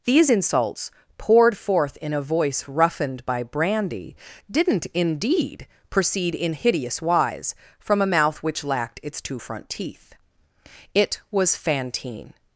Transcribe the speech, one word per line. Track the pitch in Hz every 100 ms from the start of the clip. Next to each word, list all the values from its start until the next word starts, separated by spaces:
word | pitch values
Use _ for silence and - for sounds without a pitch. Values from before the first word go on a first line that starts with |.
These | - 277 285
insults, | 214 175 135 110 - - _ _ -
poured | - 226 233 214
forth | - 185 143 -
in | 151
a | 147
voice | 143 160 147 131 -
roughened | 139 165 - 139 127
by | - 123
brandy, | 117 147 170 214 196 107 85 - - - -
didn't, | 226 349 196 -
indeed, | 175 170 151 214 359 110 71 - _ _
proceed | 196 180 196 175
in | 160 165
hideous | 156 240 175 120 -
wise | 160 170 127 73 - - - _
from | - 202
a | 196
mouth | 175 151 151
which | 160 156
lacked | 143 135 117 -
its | 151 -
two | - 127
front | - 110 -
teeth. | - 95 - - - _ _ _ _ - - -
It | 202 202 - _
was | 202 185
Fantine. | - - 139 127 - 127 113 - - _